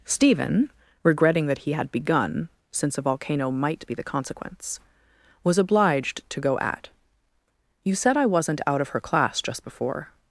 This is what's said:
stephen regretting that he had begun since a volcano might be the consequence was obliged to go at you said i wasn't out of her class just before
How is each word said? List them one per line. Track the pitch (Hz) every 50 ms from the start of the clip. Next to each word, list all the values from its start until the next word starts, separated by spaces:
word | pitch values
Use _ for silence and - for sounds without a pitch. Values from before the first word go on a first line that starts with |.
| _
stephen | - - - 269 285 226 135 131 - - 196 285 285 _ _ _ _ _ _ _
regretting | 170 156 147 160 160 160 165 151
that | 143 139 -
he | - 147 147
had | 151 - 135
begun | - 123 151 160 160 143 107 80 - 143 165 - _ _ _ _
since | - - - 147 -
a | -
volcano | 135 139 131 131 - - 151 143 135 131
might | 131 131 143 147 160 - -
be | - 120
the | - -
consequence | - - 143 123 - - - - - 185 _ - - - - _ _ _ _ _ _ _ _ _ _ _ _ _
was | 175 175
obliged | 196 190 180 208 214 208 180 147 139 127 - - - _ _
to | - 143
go | 139 139 135 -
at | - 110 - - - - _ _ _ _ _ _ _ _ _ _ _ _ _ _ _ _ _ _ _
you | 196 190
said | - - 247 262
i | 294 277
wasn't | 226 185 170 160 - 156 - -
out | 147 143 139
of | 143 -
her | - 127
class | - - - 160 135 - - -
just | - - 120 - _
before | - - - 120 123 - 147 160 - _ _ _ _